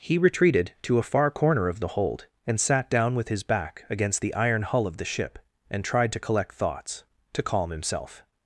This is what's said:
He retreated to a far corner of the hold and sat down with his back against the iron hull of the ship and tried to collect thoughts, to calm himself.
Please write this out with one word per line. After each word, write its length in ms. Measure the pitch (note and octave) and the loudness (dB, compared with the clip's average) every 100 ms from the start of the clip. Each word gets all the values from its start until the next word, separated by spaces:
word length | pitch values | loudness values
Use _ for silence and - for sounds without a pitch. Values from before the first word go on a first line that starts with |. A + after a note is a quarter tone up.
He 140 | - E3+ | 0 4
retreated 540 | F3+ - F3 G#2+ F2+ _ | 4 6 4 4 0 _
to 160 | - A#2+ | 0 0
a 60 | |
far 260 | - C3+ D3 | 2 2 2
corner 400 | - D3+ C#3 F2+ | 2 2 4 0
of 100 | F2+ | -2
the 100 | F2 | -4
hold 360 | - F#2 A1+ - _ - | 0 -2 -4 -12 _ -4
and 120 | A2 | -2
sat 300 | - C3+ - | 2 0 2
down 240 | A#2+ A#2 | 0 2
with 140 | B2+ A2+ | -2 -2
his 160 | G#2+ | -4
back 420 | - G#2+ D#2 - - | 0 -2 -2 -12 -10
against 320 | G#2 G#2 G2 | -2 -2 0
the 140 | G#2+ | -2
iron 300 | - A#2 A2+ | 0 0 0
hull 240 | G2+ B2+ G2+ | 0 0 -2
of 100 | D#2+ | -4
the 80 | |
ship 320 | - - F#2+ - _ _ _ | -6 -4 -6 -8 _ _ _
and 160 | G2 | -6
tried 260 | F#2+ A#2+ A#2+ | -2 0 0
to 60 | A2+ | -2
collect 360 | - G#2+ F#2 | -2 -2 -2
thoughts, 480 | - F#2 C#2 - - _ _ _ | -4 -4 -4 -12 -14 _ _ _
to 100 | - | -6
calm 260 | - G#2 E2+ | -2 -2 -2
himself. 540 | D#2+ - E2+ - - _ _ | -4 -4 -6 -8 -18 _ _